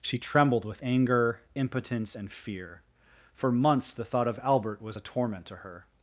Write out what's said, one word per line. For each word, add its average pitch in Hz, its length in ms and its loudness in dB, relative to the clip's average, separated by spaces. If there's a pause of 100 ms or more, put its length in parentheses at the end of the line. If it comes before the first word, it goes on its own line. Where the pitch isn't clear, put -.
She - 160 -4
trembled 127 480 4
with 107 160 -10
anger, 123 600 2 (140)
impotence, 127 600 -4
and 101 180 -10
fear. 92 520 -12 (520)
For 131 160 0
months, 131 420 4
the 117 120 -8
thought 120 220 0
of 113 160 -4
Albert 113 380 0
was 107 180 -10
a 107 40 -8
torment 110 460 -4
to 90 120 -14
her. 87 280 -16 (160)